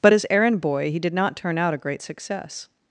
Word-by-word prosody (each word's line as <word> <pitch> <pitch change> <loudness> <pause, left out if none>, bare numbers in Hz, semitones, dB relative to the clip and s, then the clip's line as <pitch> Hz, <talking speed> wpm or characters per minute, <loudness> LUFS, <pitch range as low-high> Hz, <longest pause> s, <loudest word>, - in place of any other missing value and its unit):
But 210 0 +10
as 210 -1 +5
errand 210 0 +4
boy 150 -2 -1
he 165 - -2
did 175 0 -2
not 190 +2 0
turn 170 -2 -3
out 170 -1 +1
a 150 - -4
great 140 +2 -6
success. - - -9
175 Hz, 250 wpm, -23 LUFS, 155-200 Hz, -, But